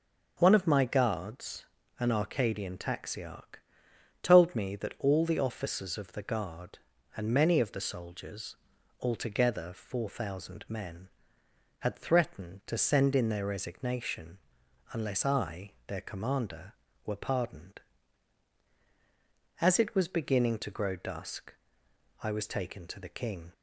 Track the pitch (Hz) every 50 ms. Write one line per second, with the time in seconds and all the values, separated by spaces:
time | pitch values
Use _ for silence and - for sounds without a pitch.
0 | _ _ _ _ _ _ _ - 170 185 208 208 - 165 147 139 135 120 - 135
1 | 127 113 92 82 87 101 127 - - - - - - _ _ _ _ _ _ -
2 | 123 120 117 107 104 - - - 127 117 107 107 101 90 92 - - 131 120 -
3 | - - - 101 87 82 82 - - _ - - _ _ _ _ _ _ _ _
4 | _ _ _ _ - - 180 180 175 175 - 120 98 95 101 101 - - - _
5 | - 139 147 156 170 160 165 156 135 127 - - - - - - 95 95 - -
6 | 101 - - 107 101 - 117 110 104 90 82 82 87 90 - - _ _ _ _
7 | _ _ - - 107 110 117 139 156 175 175 147 113 104 - - - - - 90
8 | 87 87 87 - - 82 90 110 - - - _ _ _ _ _ _ _ _ _
9 | - 127 117 - - 113 101 - 123 123 110 87 82 90 90 - - - - 123
10 | 113 101 - - 113 101 98 92 - - 90 90 - - 113 110 101 87 82 85
11 | 92 - _ _ _ _ _ _ _ _ _ _ _ _ _ _ - 127 - -
12 | - - 165 175 160 - - - 90 85 92 95 _ - 113 107 - - 143 139
13 | 135 139 135 135 120 110 107 101 101 101 101 98 - - - - - 123 127 123
14 | - - - - 80 82 90 - _ _ _ _ _ _ _ _ _ - - 113
15 | 110 107 98 - - 139 143 135 98 78 80 85 98 101 _ _ _ - 101 92
16 | - - - 95 101 123 139 139 120 95 80 80 85 101 - _ _ _ _ _
17 | _ - 104 - - - 135 127 120 - - 76 82 95 - - _ _ _ _
18 | _ _ _ _ _ _ _ _ _ _ _ _ _ _ _ _ _ _ _ _
19 | _ _ _ _ _ _ _ _ _ _ _ - 165 185 175 - 220 - - 190
20 | 175 - - 175 139 - 135 127 120 117 113 107 - 107 92 - 104 98 95 87
21 | - 98 85 80 85 - - - _ - - _ _ _ _ _ _ _ _ _
22 | _ _ _ _ - 110 107 107 - - - 110 92 90 - 98 85 82 - 98
23 | 95 87 _ - 127 113 101 90 85 85 - _